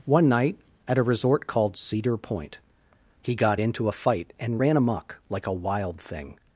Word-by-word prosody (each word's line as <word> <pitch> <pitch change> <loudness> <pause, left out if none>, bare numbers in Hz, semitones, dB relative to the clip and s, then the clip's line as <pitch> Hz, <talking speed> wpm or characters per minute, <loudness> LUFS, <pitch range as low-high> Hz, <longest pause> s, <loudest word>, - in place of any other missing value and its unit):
One 155 +3 +6
night 130 +3 +3 0.3
at 125 +1 +1
a 130 - +5
resort 125 +4 +3
called 105 -5 0
Cedar 115 +2 +2
Point, 80 -8 -8 0.6
he 125 - -3
got 105 -2 +2
into 115 0 0
a - - -3
fight 85 -3 -1
and 120 +1 -3
ran 150 +3 +4
amuck 115 - -1
like - - -5
a 95 - -2
wild 95 -1 -4
thing. 70 -1 -13
115 Hz, 185 wpm, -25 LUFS, 100-125 Hz, 0.6 s, One